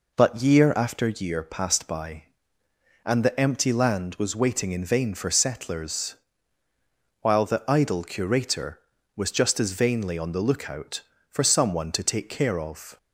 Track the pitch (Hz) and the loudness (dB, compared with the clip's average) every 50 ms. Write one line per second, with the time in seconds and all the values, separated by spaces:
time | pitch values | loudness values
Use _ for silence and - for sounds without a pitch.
0 | _ _ _ - 120 - - 113 123 139 143 147 147 147 - - 120 117 - - | _ _ _ 4 4 4 4 0 4 6 8 8 8 6 4 0 -2 -2 -2 -4
1 | 123 113 104 - 98 87 82 80 80 - - - 95 92 - - - - 82 80 | -4 -4 -2 -4 -6 -4 -4 -4 -6 -6 -6 -6 -2 0 0 -2 -2 -6 -8 -8
2 | 78 82 78 78 - _ _ _ _ _ _ _ _ _ _ _ _ _ _ _ | -8 -10 -12 -16 -18 _ _ _ _ _ _ _ _ _ _ _ _ _ _ _
3 | _ - 120 120 110 123 - - 135 139 131 - - 135 117 117 127 123 107 92 | _ 0 0 4 2 2 2 2 0 0 0 0 -2 0 2 2 2 2 2 0
4 | 90 90 87 - 104 98 - 107 120 127 113 - 107 92 90 90 90 87 120 127 | -4 -6 -4 -4 -4 -4 0 0 0 0 0 -2 -4 -4 -4 -4 0 0 0 0
5 | 131 110 92 - - 90 - - - 135 117 - - - 90 82 80 80 - - | 0 -2 -6 -6 -6 0 0 2 0 0 -4 -6 -8 -6 -6 -6 -6 -6 -6 -6
6 | - - - _ _ _ _ _ _ _ _ _ _ _ _ _ _ _ _ _ | -6 -8 -10 _ _ _ _ _ _ _ _ _ _ _ _ _ _ _ _ _
7 | _ _ _ _ - 113 107 107 107 101 113 - - - 139 151 147 - 98 87 | _ _ _ _ 0 2 4 4 4 2 0 -2 0 2 2 2 2 2 0 -4
8 | 87 - - - 95 90 117 131 123 - - - 65 76 76 _ _ _ _ _ | -4 -6 -6 -4 -2 0 0 0 0 -2 -6 -6 -6 -10 -10 _ _ _ _ _
9 | _ _ _ - 98 - - - - - - - 117 95 95 - 123 120 123 117 | _ _ _ -6 -6 -2 2 2 2 2 2 0 -2 -2 0 0 2 2 2 -2
10 | 104 90 87 82 82 85 85 92 101 123 139 - - - 71 76 73 - - - | -2 -4 -4 -4 -4 -4 -2 0 0 0 0 -2 -4 -12 -10 -12 -10 -10 -12 -12
11 | - _ _ _ _ _ - - - - - - 135 104 87 82 80 82 - - | -12 _ _ _ _ _ -4 0 2 2 4 4 2 2 0 -2 -4 -4 -6 -4
12 | 95 - - 110 - - - - 147 123 95 85 78 78 78 - - - - _ | -4 -2 -2 -4 -6 -6 -4 -2 -2 0 0 -2 -4 -8 -10 -14 -18 -20 -20 _
13 | _ _ | _ _